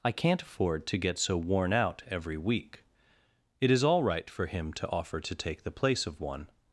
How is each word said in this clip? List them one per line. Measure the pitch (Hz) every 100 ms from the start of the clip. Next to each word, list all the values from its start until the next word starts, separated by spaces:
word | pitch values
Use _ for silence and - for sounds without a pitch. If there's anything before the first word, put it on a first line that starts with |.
I | 117
can't | - 165 180
afford | - - 92 80 -
to | 101
get | 90 87
so | - 90
worn | 85 95 92
out | 113 98 - -
every | 92 78 78
week. | 90 117 - - _ _ _ _ _ _ _ _
It | 131
is | 127
all | 147 175
right | 120 82 -
for | - 87
him | 90 80
to | - -
offer | 87 82 82
to | -
take | 87 85 78
the | -
place | - 135 123 -
of | 76
one. | 73 69 73 _ _